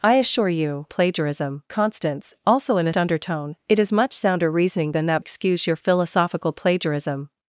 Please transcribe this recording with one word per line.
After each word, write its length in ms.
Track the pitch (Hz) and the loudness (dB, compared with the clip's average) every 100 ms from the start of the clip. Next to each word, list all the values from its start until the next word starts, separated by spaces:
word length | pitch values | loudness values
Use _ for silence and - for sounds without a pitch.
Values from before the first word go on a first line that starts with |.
"I 120 | 208 | 4
assure 340 | 262 247 - 196 | 4 2 0 0
you," 380 | 165 151 143 147 | 0 -2 -4 -8
plagiarism 760 | - 180 175 147 143 143 143 _ | 0 0 0 -4 -2 -6 -6 _
Constance, 640 | - 214 - 156 143 - - - | -2 -2 0 -4 -4 -12 -2 2
also 320 | 254 - 196 | 2 2 2
in 100 | 165 | 2
a 60 | |
undertone, 640 | 170 175 160 - 160 147 - - | 0 0 -2 -2 -6 -6 -12 0
"it 120 | 214 | 2
is 120 | 208 | 2
much 220 | 214 254 | 2 0
sounder 360 | - 196 180 165 | 0 0 2 2
reasoning 440 | 165 180 180 151 | 2 0 0 -2
than 140 | 156 165 | 0 0
that 180 | 160 | -2
excuse 500 | - - 190 175 - | -2 -4 -2 0 0
your 80 | |
philosophical 800 | 160 - 180 175 185 175 165 160 | -2 0 0 2 0 0 0 -4
plagiarism." 760 | - 185 180 165 147 147 139 143 _ _ | -2 0 0 0 -2 -4 -6 -8 _ _